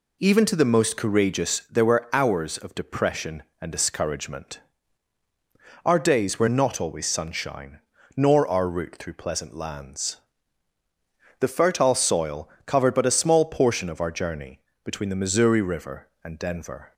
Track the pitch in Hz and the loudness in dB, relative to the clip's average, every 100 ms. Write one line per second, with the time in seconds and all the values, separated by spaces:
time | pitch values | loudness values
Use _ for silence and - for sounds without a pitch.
0 | _ _ 190 208 214 170 127 117 110 - | _ _ 4 4 4 4 4 4 2 -2
1 | 113 101 98 90 85 - _ 117 113 117 | 0 2 2 0 -4 -4 _ 2 4 2
2 | - 135 131 90 78 - 92 - - - | 2 0 2 0 -4 -8 -10 -10 -10 -2
3 | 95 - 82 78 - _ 85 78 - - | -2 -2 -10 -12 -16 _ -10 -4 -4 -2
4 | 80 71 - 69 - - _ _ _ _ | -4 -4 -8 -12 -14 -20 _ _ _ _
5 | _ _ _ _ _ _ - - - 170 | _ _ _ _ _ _ -20 -4 0 2
6 | 180 127 98 - 113 127 131 - 85 76 | 4 2 0 0 0 2 0 0 -6 -6
7 | - - 82 - - 71 69 73 _ _ | -4 -4 -6 -8 -10 -12 -16 -20 _ _
8 | _ - 139 147 - 92 92 87 78 - | _ 0 4 4 4 0 0 -2 -6 -10
9 | - 82 87 82 82 80 80 73 69 71 | -16 -10 -8 -8 -8 -10 -10 -10 -14 -8
10 | - - _ _ _ _ _ _ _ _ | -10 -10 _ _ _ _ _ _ _ _
11 | _ _ _ _ 127 - 175 175 131 120 | _ _ _ _ -2 2 0 4 2 4
12 | - 90 78 76 - _ - 139 127 127 | 2 0 -2 -8 -12 _ -2 2 4 4
13 | 127 - 165 160 156 - 123 - 90 78 | 2 0 4 4 2 2 2 2 -6 -4
14 | 85 - 87 78 67 - _ _ - - | -6 -4 -6 -6 -12 -18 _ _ -12 -8
15 | 101 95 95 101 117 113 92 82 69 71 | -6 -4 0 4 4 4 0 -4 -8 -16
16 | _ _ 85 80 90 87 - 67 - | _ _ -14 -8 -6 -6 -10 -14 -16